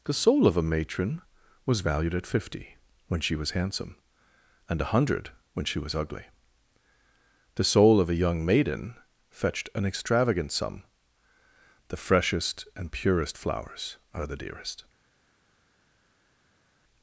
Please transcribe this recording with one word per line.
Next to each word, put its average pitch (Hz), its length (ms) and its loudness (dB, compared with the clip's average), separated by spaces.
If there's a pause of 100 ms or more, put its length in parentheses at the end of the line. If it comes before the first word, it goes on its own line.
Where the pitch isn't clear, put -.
The 147 80 -2
soul 247 340 6
of 87 100 4
a 85 60 2
matron 80 580 -2 (440)
was 113 160 0
valued 82 320 0
at 90 120 -4
fifty, - 520 -6 (300)
when 87 120 0
she 80 160 -2
was 76 140 -4
handsome, - 480 -6 (720)
and 80 120 -2
a 76 60 -2
hundred 120 440 0 (220)
when - 140 -4
she - 120 -4
was 73 160 -6
ugly. 78 320 -6 (1300)
The 95 80 0
soul 107 360 8
of 85 80 2
a 85 60 2
young 85 320 2
maiden 92 500 0 (340)
fetched - 440 -4
an 101 100 -2
extravagant 98 680 0
sum; 50 320 -6 (1040)
the - 100 -8
freshest - 760 0
and 87 160 -8
purest 90 460 0
flowers - 600 -8 (160)
are 76 120 -6
the 71 100 -8
dearest. - 480 -12 (2250)